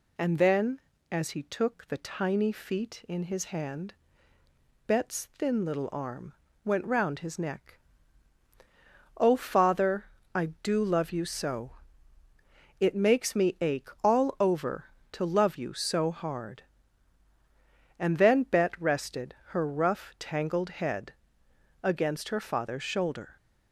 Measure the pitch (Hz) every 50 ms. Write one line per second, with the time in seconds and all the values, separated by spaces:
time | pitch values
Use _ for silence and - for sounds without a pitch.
0 | _ _ _ - 170 175 170 156 180 185 190 196 214 240 262 - _ _ _ _
1 | _ _ 170 165 160 - - 160 139 _ - - 226 240 _ - - _ 151 -
2 | - - - - 196 185 196 202 214 214 214 - - - 190 190 233 233 - -
3 | - - 175 175 180 170 190 190 - - - 165 151 135 139 147 180 202 - _
4 | _ _ _ _ _ _ _ _ _ _ _ _ _ _ _ _ _ - 214 233
5 | - _ - - - _ _ - 302 277 247 220 185 160 151 143 135 - - 143
6 | 135 127 120 - - 147 - _ _ _ _ _ _ 208 202 190 185 226 247 240
7 | 208 156 143 - - 160 - - 170 151 135 - _ - - _ _ _ _ _
8 | _ _ _ _ _ _ _ _ _ _ _ _ - _ _ _ _ - - -
9 | _ _ - - 233 233 254 254 - - - 196 185 185 185 - 190 190 190 202
10 | - - - _ _ _ _ 185 165 160 160 _ - 208 214 214 214 196 180 170
11 | 165 - 175 170 170 - - - - 147 131 113 117 135 - - - - - -
12 | - - - - - _ _ _ _ _ _ - - - _ _ 196 185 - 202
13 | 202 208 240 254 - - - 214 190 185 - _ 175 156 139 131 _ - - _
14 | - 208 226 254 269 277 - _ 202 190 180 151 143 127 127 - - - - _
15 | _ _ - - 190 170 170 202 208 190 - - 120 120 - - - - - 170
16 | 160 160 165 - - 160 139 123 113 110 127 - - _ _ _ _ _ _ _
17 | _ _ _ _ _ _ _ _ _ _ _ _ _ _ _ _ _ _ _ -
18 | 175 170 170 156 190 214 262 269 254 - - 175 170 175 - - 170 160 143 143
19 | - - - 135 123 131 - - _ - - 180 160 147 143 147 160 175 202 -
20 | - - - _ - - 156 151 156 156 175 175 185 180 - - 180 147 110 98
21 | - - - _ _ _ _ _ _ _ _ _ _ _ _ _ - 190 175 151
22 | 156 151 151 147 - - 220 214 - - - 123 117 - 123 135 - - - 196
23 | 185 165 127 120 101 - - _ _ _ _ _ _ _